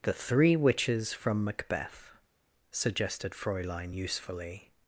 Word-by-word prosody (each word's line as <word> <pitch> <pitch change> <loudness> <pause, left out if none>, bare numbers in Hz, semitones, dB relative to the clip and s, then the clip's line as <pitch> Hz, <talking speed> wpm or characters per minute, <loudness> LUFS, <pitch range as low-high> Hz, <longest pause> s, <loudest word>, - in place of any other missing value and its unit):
"The - - +1
three 155 +7 +5
witches 120 -6 +3
from 105 -3 -1
Macbeth," 105 0 -5 0.6
suggested - - -1
Fräulein 90 -3 -5
usefully. 90 0 -6
105 Hz, 100 wpm, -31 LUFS, 90-120 Hz, 0.6 s, three